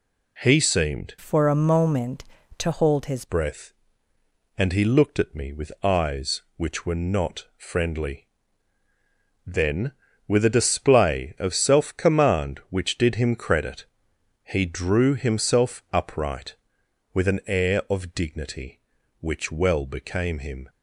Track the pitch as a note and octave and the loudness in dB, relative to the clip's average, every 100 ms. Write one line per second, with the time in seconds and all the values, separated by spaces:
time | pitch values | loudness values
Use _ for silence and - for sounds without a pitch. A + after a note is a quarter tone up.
0 | _ _ _ - - D3+ - F2+ D2+ C2 | _ _ _ 0 4 4 4 0 0 -4
1 | - - - D#3 D3 D3 D#3 E3 E3 C#3 | -10 -16 -2 2 2 2 2 4 2 0
2 | A#2+ C3+ - - _ - E3+ - D#3+ C#3+ | -4 -10 -14 -20 _ -6 -6 0 2 2
3 | C#3 C3 - E2+ D2 - - _ _ _ | -2 -8 -4 -4 -4 -6 -20 _ _ _
4 | _ _ _ _ _ - F#2 F#2+ G#2 C3+ | _ _ _ _ _ -2 0 2 4 4
5 | D3 - D#2+ D#2 C#2 C#2+ D2+ - G2 F2+ | 4 0 -4 -4 -10 -8 -10 -4 0 2
6 | D#2 C#2 - - _ - D#2+ - - E2+ | 0 -4 -6 -8 _ -6 -6 -4 -4 -4
7 | F2 G2+ E2+ - - _ - F2+ E2+ D#2+ | -2 -2 -2 -6 -20 _ -6 -2 -2 -4
8 | D2 C#2 _ _ _ _ _ _ _ _ | -6 -8 _ _ _ _ _ _ _ _
9 | _ _ _ _ - F2+ D2+ D#2 B2+ _ | _ _ _ _ -6 0 0 0 -4 _
10 | _ _ - G#2 A2+ A#2 - - - B2+ | _ _ 0 2 4 4 2 0 6 6
11 | F2+ C2+ C#2+ - F#2 - - C#3+ - - | 6 0 -8 -6 -6 -2 2 2 2 -2
12 | E3+ D#3 C#3+ E2+ C#2 C2+ _ F#2 F2 - | 2 4 4 2 -2 -10 _ -4 -4 0
13 | A#2+ G#2+ B2 A#2 - E2 B1 - - _ | 0 2 -2 -2 0 0 0 -12 -20 _
14 | _ _ _ _ - G2 F2+ E2+ F2+ G#2+ | _ _ _ _ -6 -2 -2 -2 0 2
15 | C3 C#3 B2 A2 - B2 B2 - _ F#2 | 2 0 -2 -2 2 2 2 -4 _ -4
16 | - - D2 C2 - - _ _ _ _ | -4 -6 -6 -6 -12 -20 _ _ _ _
17 | _ G2 F#2 G2 - F#2+ F2+ G2 - G2 | _ 0 0 -2 -2 -2 0 -2 -2 -6
18 | F2+ - D#2+ - C#2+ - C2 _ _ _ | -4 -6 -6 -6 -10 -10 -14 _ _ _
19 | _ _ D#2+ D2+ - D#2 F#2 D#2 C#2 C2+ | _ _ -8 -6 -8 0 0 0 -4 -10
20 | - F#2 F2 D#2 C#2 C2 C2 _ | -8 -6 -4 -6 -10 -12 -16 _